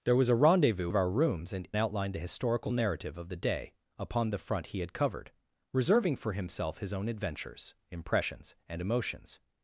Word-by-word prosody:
There 125 - +5
was 130 -1 +5
a 120 - +7
rendezvous 120 - +5
of 85 - -3
our 95 -2 +3
rooms, 100 - +1
and 95 -2 -6
outlined 105 -3 0
the - - -4
historical 115 +8 -1
narrative 105 -10 -1
of 85 0 -9
the 90 - -6
day - - -2 0.2
upon 115 -2 -1
the 100 - -2
front - - -4
he - - -5
had - - -5
covered, - - -2 0.4
reserving 170 - +4
for 110 - -4
himself 95 -3 -1
his 100 -1 -4
own 100 +2 -3
adventures, 100 -9 -5
impressions, 85 -1 -2
and 85 +1 -7
emotions. 115 +6 -2
105 Hz, 185 wpm, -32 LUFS, 90-120 Hz, 0.4 s, a